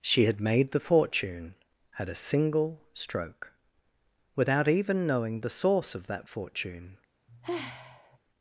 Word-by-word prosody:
She 120 -4 +5
had 105 -1 0
made 120 +5 +3
the 145 - +2
fortune 95 - +1 0.5
at - - -5
a - - -8
single 155 +1 +2
stroke, - - -7 0.8
without 145 +2 +3
even 190 +1 +2
knowing 115 -5 -1
the 120 +1 -5
source 190 -2 +1
of 95 -1 -11
that - - -8
fortune. 90 +2 -8
135 Hz, 120 wpm, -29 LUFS, 105-155 Hz, 0.8 s, She